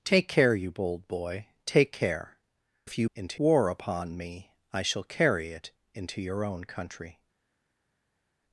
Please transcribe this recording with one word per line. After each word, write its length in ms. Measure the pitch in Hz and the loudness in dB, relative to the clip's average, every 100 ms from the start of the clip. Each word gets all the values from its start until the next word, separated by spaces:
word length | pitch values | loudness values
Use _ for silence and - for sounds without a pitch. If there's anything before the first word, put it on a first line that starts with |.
Take 240 | - 190 180 | 6 4 6
care, 280 | - 127 | 6 6
you 160 | 107 90 | 4 -2
bold 360 | 85 92 87 - | -2 -4 -4 -6
boy, 400 | 87 87 95 107 _ | -6 -4 -8 -10 _
take 260 | - 151 139 | 4 4 4
care; 460 | - 101 80 82 _ _ _ _ _ | 2 -2 -2 -8 _ _ _ _ _
if 140 | - - | -10 -2
you 100 | 113 | -2
into 260 | - 90 - | -2 -10 0
war 280 | 151 156 95 | 4 4 4
upon 480 | 90 - 87 87 87 | -2 -4 -4 -6 -8
me, 360 | 87 87 - _ _ | -10 -12 -18 _ _
I 100 | 95 | -4
shall 220 | 92 104 | -2 -4
carry 460 | - - 160 92 80 | -8 2 2 2 -4
it 200 | 80 - _ _ | -10 -14 _ _
into 260 | 113 90 - | -12 -10 -6
your 240 | 92 98 | -6 -4
own 200 | 104 90 | -4 -6
country." 580 | 90 - 90 - 82 _ _ _ _ _ _ _ _ _ _ _ _ _ _ | -8 -10 -10 -12 -16 _ _ _ _ _ _ _ _ _ _ _ _ _ _